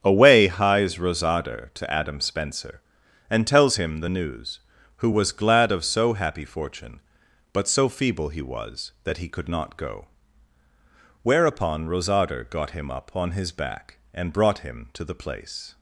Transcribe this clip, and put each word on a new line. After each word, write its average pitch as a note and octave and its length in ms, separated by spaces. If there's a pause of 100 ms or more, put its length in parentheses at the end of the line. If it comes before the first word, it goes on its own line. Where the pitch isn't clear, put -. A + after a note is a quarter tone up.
Away G#2+ 440
hies G2+ 500
Rosader E2 760
to - 180
Adam D2+ 280
Spencer, - 600 (480)
and A2+ 160
tells C#3 300
him D#2+ 240
the E2+ 100
news, D2+ 520 (380)
who A#2 120
was G#2 240
glad A2+ 400
of F2 120
so A#2 300
happy D#2+ 300
fortune, C#2 560 (520)
but G2 160
so C3+ 200
feeble G#2+ 400
he D2+ 140
was A1+ 500 (100)
that E2 160
he F2+ 100
could - 200
not E2 280
go; A1 300 (1200)
whereupon G#2 640
Rosader F2 600
got D2+ 220
him D2 220
up C2 240
on F2 160
his F#2 180
back, - 480 (160)
and F2 180
brought G2+ 280
him A#1 340
to F2 100
the E2 120
place. - 640